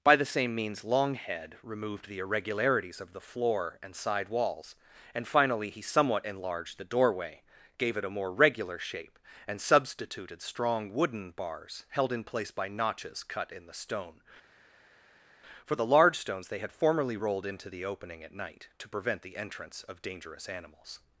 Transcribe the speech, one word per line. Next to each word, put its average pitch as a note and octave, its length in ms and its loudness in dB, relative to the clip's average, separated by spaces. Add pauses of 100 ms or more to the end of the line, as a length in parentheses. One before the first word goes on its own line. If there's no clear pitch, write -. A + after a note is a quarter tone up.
By D3 120 12
the C#3+ 100 2
same B2 300 2
means G#2+ 260 -2
Longhead A2+ 800 0
removed G#2+ 460 -6
the G2+ 100 -8
irregularities G#2 840 0
of F#2 140 -12
the F#2+ 80 -12
floor A2 640 -2
and F#2+ 120 -14
side G2+ 340 -2
walls, G2+ 440 -2 (400)
and A#2 140 -6
finally B2 420 4
he G#2 140 -10
somewhat B2+ 420 4
enlarged F#2 540 -6
the - 40 -10
doorway, F#2+ 600 2 (340)
gave A#2 180 0
it G2+ 100 -2
a G2 40 -4
more G2 220 -2
regular G#2+ 480 4
shape, - 400 -10 (260)
and G2+ 160 -6
substituted A2+ 800 2
strong A2+ 500 -2
wooden A2+ 380 -2
bars, D#2+ 600 -8
held C3 220 0
in A#2 120 -4
place A2 260 -6
by G2 180 -4
notches G#2 540 -4
cut - 300 -6
in E2+ 160 -16
the E2 80 -18
stone, F2+ 460 -8 (1400)
for - 120 -2
the A#2 100 0
large D#3 320 8
stones F#2+ 320 -6
they G2+ 100 -6
had G2+ 140 -6
formerly D3 460 2
rolled G2+ 300 0
into G2 220 -8
the F2+ 160 -6
opening F2 380 -8
at D#2 100 -16
night F#2 360 -12 (100)
to - 80 -14
prevent G#2 360 -4
the F#2+ 140 -14
entrance F#2 500 -10
of F#2 160 -14
dangerous E2+ 440 -10
animals. E2+ 540 -12 (180)